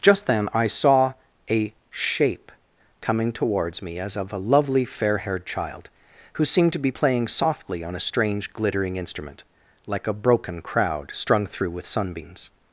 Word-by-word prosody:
Just 200 Hz, 0 st, +6 dB
then 105 Hz, -5 st, +2 dB
I 115 Hz, 0 st, +3 dB
saw 130 Hz, +3 st, +5 dB, 0.4 s
a 110 Hz, -1 st, 0 dB, 0.2 s
Shape -, -, 0 dB, 0.5 s
coming 115 Hz, +1 st, 0 dB
towards 100 Hz, -7 st, -2 dB
me 85 Hz, -2 st, -8 dB
as 95 Hz, +1 st, -5 dB
of 95 Hz, -1 st, -5 dB
a 100 Hz, -, -5 dB
lovely 135 Hz, +5 st, +3 dB
fair 105 Hz, -3 st, -1 dB
haired 95 Hz, -3 st, -5 dB
child, -, -, -6 dB, 0.4 s
who 155 Hz, -, +1 dB
seemed 170 Hz, +3 st, +5 dB
to -, -, -2 dB
be 135 Hz, -1 st, +1 dB
playing 125 Hz, -3 st, +1 dB
softly 110 Hz, -, 0 dB
on 85 Hz, +2 st, -7 dB
a -, -, -6 dB
strange 105 Hz, -1 st, 0 dB
glittering 100 Hz, -4 st, -1 dB
instrument 90 Hz, -1 st, -7 dB, 0.4 s
like -, -, -4 dB
a 110 Hz, -, +1 dB
broken 105 Hz, -6 st, +1 dB
crowd 75 Hz, -3 st, -1 dB
strung 105 Hz, -1 st, +2 dB
through 85 Hz, -, -4 dB
with 90 Hz, +1 st, -8 dB
sunbeams. 90 Hz, -7 st, -4 dB
105 Hz, 165 wpm, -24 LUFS, 95-125 Hz, 0.5 s, Just